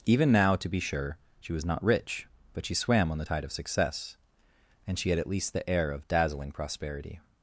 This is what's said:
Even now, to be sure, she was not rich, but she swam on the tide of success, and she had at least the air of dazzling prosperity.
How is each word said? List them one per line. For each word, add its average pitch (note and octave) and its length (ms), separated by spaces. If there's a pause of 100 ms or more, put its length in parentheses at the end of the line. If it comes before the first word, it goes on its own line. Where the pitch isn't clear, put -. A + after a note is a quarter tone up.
Even C3+ 260
now, G2 240
to F2+ 140
be F#2 100
sure, C#2+ 380 (220)
she - 140
was D#2 120
not D#2+ 180
rich, - 440 (260)
but - 120
she F2 80
swam G2 380
on D#2 60
the D#2 80
tide D#2 200
of C#2+ 80
success, - 640 (720)
and F#2 100
she - 120
had E2+ 100
at - 80
least F#2+ 260
the - 160
air E2+ 220
of C#2+ 160
dazzling D2 440
prosperity. D2 680 (240)